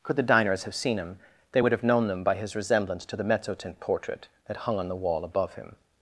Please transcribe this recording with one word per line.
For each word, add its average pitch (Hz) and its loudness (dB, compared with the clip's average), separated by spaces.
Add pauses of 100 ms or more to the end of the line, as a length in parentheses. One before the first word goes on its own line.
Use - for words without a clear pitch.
Could 143 -2
the 139 2
diners 110 4
have 107 -8
seen 117 0
him, 90 -8 (320)
they 131 4
would 120 6
have 117 0
known 117 4
them 92 -4
by 95 2
his 101 -8
resemblance 101 0
to - -8
the 101 -4
mezzotint 101 -2
portrait - -4 (200)
that 104 -6
hung 110 -2
on 90 -4
the 92 -4
wall 87 -2
above 87 -2
him. - -14 (260)